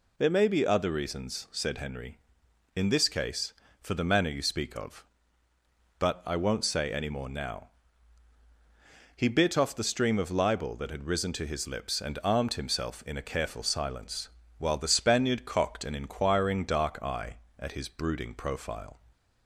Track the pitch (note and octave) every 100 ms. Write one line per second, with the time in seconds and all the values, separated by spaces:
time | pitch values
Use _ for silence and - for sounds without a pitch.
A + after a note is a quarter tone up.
0 | _ _ D3+ F#3 G#3+ F#3 - G#2 F2+ D#2
1 | C#2+ C#2 B1+ - - - D#2+ C#2 C#2 B1+
2 | B1 - _ _ _ _ _ - G2 D3
3 | - - B1+ - - _ _ _ - F2+
4 | F2 G2+ E2+ C#2 - D#2 C#2+ - G1+ -
5 | _ _ _ _ _ _ _ _ _ _
6 | F2+ - - F2 G2 A2+ - E2 D2 C#2
7 | D2+ C#2 C2+ C#2 C2+ G1+ G1+ _ _ _
8 | _ - _ _ - _ _ _ - -
9 | - - A#2+ B2+ E3+ D#3+ C3+ - A2+ -
10 | A#2+ G#2+ F2 F#2 G2 F2 C#2+ A#1 C#2+ D2+
11 | C#2 F2 F#2 - D2+ D2 C2+ B1 - -
12 | D2 C#2+ G2 A#2 A#2+ - C2 - B1 -
13 | - C#2+ - E2+ D#2 B1 - E2 C#2 B1
14 | G#1+ - - - - - D#2+ D2 D#2 -
15 | - B2 C3 A#2+ - - D#2 - - C#2+
16 | C#2 - G2 G2 G2 F#2+ F2 F#2 D2+ -
17 | B1 B1 G#1+ A#1 - - C#2 - C2+ -
18 | D#2+ D2 A#1+ A#1+ C#2+ C2 - A1 G1+ -
19 | - _ _ _